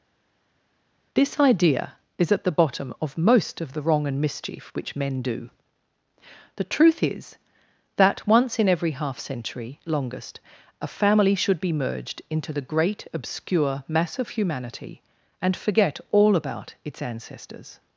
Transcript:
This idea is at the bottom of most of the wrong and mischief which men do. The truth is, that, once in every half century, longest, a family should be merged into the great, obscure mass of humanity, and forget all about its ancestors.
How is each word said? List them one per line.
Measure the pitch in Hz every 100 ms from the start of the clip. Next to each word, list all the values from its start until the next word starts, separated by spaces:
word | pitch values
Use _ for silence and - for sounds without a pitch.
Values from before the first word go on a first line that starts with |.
| _ _ _ _ _ _ _ _ _ _ _
This | - 277 -
idea | 277 190 175 131 - _ _ -
is | 170
at | 196
the | 185 160
bottom | 156 - 135 -
of | 147 -
most | 175 247 - -
of | 143
the | 147
wrong | 147 151 147
and | 135
mischief | 147 - - 139 -
which | 143 -
men | 143 139 131
do. | 123 117 117 _ _ _ _ _ _ _ - - -
The | -
truth | 190 - 330 320
is, | 151 - - - _ _ _ _ _ -
that, | 196 - -
once | 220 254 -
in | 202
every | 170 170
half | 135 147 127
century, | - 120 110 127 117 139 -
longest, | 151 127 117 - - _ - _ _
a | 147
family | - 202 214 196
should | 196 - 180
be | 185
merged | 156 127 127 123 - _
into | 156 147
the | 143
great, | 127 156 175 214 -
obscure | 156 - - - 175 139 135 -
mass | 160 170 -
of | 240
humanity, | - 190 135 123 - 113 113 _ _ _ _
and | 185 180
forget | - 185 175 - -
all | 208 214
about | 190 139 110 113 -
its | 151 -
ancestors. | 131 113 - - - - - - _